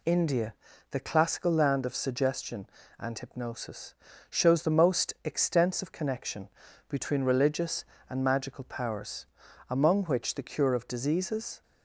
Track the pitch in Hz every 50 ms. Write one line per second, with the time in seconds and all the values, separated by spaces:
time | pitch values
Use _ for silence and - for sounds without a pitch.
0 | _ 165 175 175 170 151 139 120 110 110 - _ _ - - - _ _ - 131
1 | - - - 160 160 165 - - - 175 165 156 151 143 139 135 123 127 - -
2 | - 139 123 - 135 131 131 - - - 120 104 95 _ _ - - - - -
3 | 113 113 117 - - - _ 127 123 120 113 - - - - - - - _ _
4 | - - - - - _ - - - 170 170 160 - 160 156 156 165 185 180 -
5 | - - - _ _ 160 - - - - - 170 170 185 - - 196 - - -
6 | 156 139 131 - - - - 104 98 - _ _ - - - - _ _ - 135
7 | - - 151 139 135 127 127 127 139 151 151 - 170 165 - - - _ - -
8 | - _ 131 131 131 131 131 135 131 135 - - 127 - - - 123 117 110 104
9 | 107 - - - - _ _ _ - - - - - _ 127 135 143 160 190 202
10 | 190 156 143 120 - - - - 120 - - - 143 131 127 120 120 - 123 120
11 | 123 143 156 180 185 - 220 220 214 - - - _ _ _ _